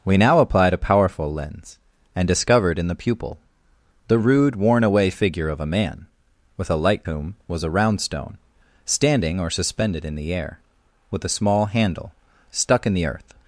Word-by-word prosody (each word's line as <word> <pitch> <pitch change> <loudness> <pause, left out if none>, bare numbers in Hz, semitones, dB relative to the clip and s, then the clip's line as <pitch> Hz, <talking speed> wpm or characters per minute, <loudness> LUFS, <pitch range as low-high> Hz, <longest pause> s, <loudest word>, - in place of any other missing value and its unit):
We 95 0 +2
now 115 +11 +6
applied 95 -10 +4
a 90 - -1
powerful 95 -6 +1
lens, 75 -1 -11 0.4
and 90 0 0
discovered 90 -1 +3
in 85 - -2
the 85 - -4
pupil, 120 +3 -5 0.7
the 115 - +4
rude, 135 +4 +3
worn 115 +4 +3
away 100 -3 +3
figure 90 -5 -2
of 80 +1 -5
a 75 - -5
man, 100 +7 -3 0.5
with - - -5
a - - +2
light 95 +7 0
whom 80 +3 -8
was 85 -1 -5
a 80 - -3
round 105 +1 +1
stone, - - -6 0.5
standing 115 - +1
or 85 -1 -4
suspended 90 -1 -2
in 75 -1 -8
the 75 +3 -7
air, 90 -5 -7 0.5
with - - -7
a - - -1
small 105 0 +1
handle, 105 -5 -2 0.4
stuck 125 -1 +1
in 100 - +1
the 85 -3 -1
earth. 70 - -10
95 Hz, 185 wpm, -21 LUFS, 80-110 Hz, 0.7 s, now